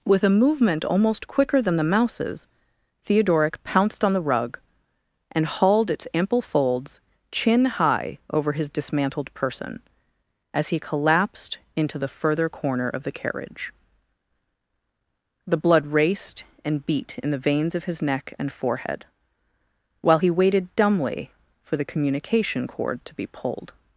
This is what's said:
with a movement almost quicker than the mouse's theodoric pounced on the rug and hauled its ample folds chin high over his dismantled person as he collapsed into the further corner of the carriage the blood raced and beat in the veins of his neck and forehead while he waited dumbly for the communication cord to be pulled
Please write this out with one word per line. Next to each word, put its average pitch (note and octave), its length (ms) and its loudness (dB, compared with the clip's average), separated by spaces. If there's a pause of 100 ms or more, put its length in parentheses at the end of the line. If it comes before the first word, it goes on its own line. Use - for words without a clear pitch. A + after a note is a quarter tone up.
with F#3+ 200 4
a G3 80 4
movement A3 520 4
almost G#3+ 440 0
quicker C#4 340 2
than F#3 140 0
the E3 80 2
mouse's F#3+ 640 0 (580)
theodoric F3+ 580 2
pounced G3+ 400 2
on G3 100 4
the F#3+ 80 0
rug B2 380 0 (720)
and D#3+ 140 0
hauled G3+ 460 2
its - 220 -6
ample G3+ 280 0
folds C3 580 -2 (320)
chin A#3+ 340 2
high C#3+ 520 0 (140)
over D3 220 0
his D3 180 -4
dismantled C#3+ 600 -4
person - 460 -6 (760)
as D3+ 160 -2
he D#3+ 100 -2
collapsed D#3 800 0 (180)
into D#3 200 -2
the C3+ 120 -4
further D#3+ 400 0
corner B2+ 400 -4
of C3+ 140 -6
the D3 80 -6
carriage - 600 -8 (1700)
the E3+ 120 0
blood D#3 280 4
raced D3+ 580 0 (220)
and D3 200 -2
beat - 360 -4
in D3 80 -2
the D3 80 0
veins D3+ 380 0
of E3+ 80 -4
his E3 180 -6
neck C#3 380 -4
and C#3 120 -4
forehead - 540 -6 (960)
while D#3+ 180 4
he F3 120 2
waited F#3 460 2
dumbly G3+ 560 0 (320)
for - 120 -4
the C#3+ 100 -4
communication C#3+ 800 -2
cord B2 380 -6
to - 100 -16
be - 120 -6
pulled - 480 -8 (220)